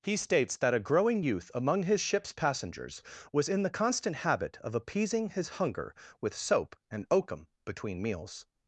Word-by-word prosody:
He 205 +1 0
states 130 - +2
that 125 -2 +3
a 120 - +4
growing 205 - +4
youth 100 - -2
among 140 +10 +2
his 205 +3 +3
ship's 200 +2 0
passengers 125 - -3 0.3
was 145 0 +3
in 195 0 +2
the 185 - +1
constant 240 +3 +1
habit - - 0
of - - -8
appeasing 215 +1 -1
his 180 -4 -3
hunger - - -3 0.3
with - - -3
soap - - +1
and 105 -2 -7
oakum 80 - +1 0.2
between 95 -4 -7
meals. 105 -7 -6
175 Hz, 175 wpm, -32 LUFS, -, 0.3 s, a